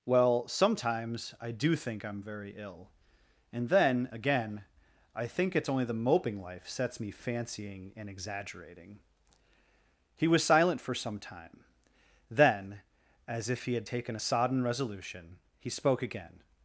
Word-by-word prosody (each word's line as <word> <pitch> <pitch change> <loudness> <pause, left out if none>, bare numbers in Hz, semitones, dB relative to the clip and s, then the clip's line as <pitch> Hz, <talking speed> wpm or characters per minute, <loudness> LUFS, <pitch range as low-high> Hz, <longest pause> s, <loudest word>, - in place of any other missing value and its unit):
"Well, 125 -1 +5
sometimes 115 - 0
I 115 0 -7
do 150 +8 +2
think 120 -9 -7
I'm 105 -1 -7
very 105 -1 -11
ill; 95 -4 -13 0.6
and 120 0 -4
then, 130 -9 +5
again, 115 -4 -1 0.5
I 115 +1 -3
think 180 +8 -1
it's 155 -1 +1
only 130 -2 +1
the 120 - -4
moping 115 - +1
life 90 0 -13
sets 125 -2 -4
me 105 -3 -6
fancying 105 -5 -7
and 110 -2 -11
exaggerating." 95 -1 -10 1.2
He 160 - +2
was 165 -1 +6
silent 165 +3 +6
for 125 - -4
some 115 -4 -5
time. 85 -4 -16 0.6
Then, 100 -6 +4 0.5
as 115 0 -5
if 125 -2 -3
he 125 - -1
had 115 -4 -3
taken 120 +1 -5
a - - -7
sodden 125 +4 +2
resolution, 100 -8 -5 0.2
he - - -8
spoke - - +1
again. - - -8
115 Hz, 150 wpm, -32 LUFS, 100-125 Hz, 1.2 s, was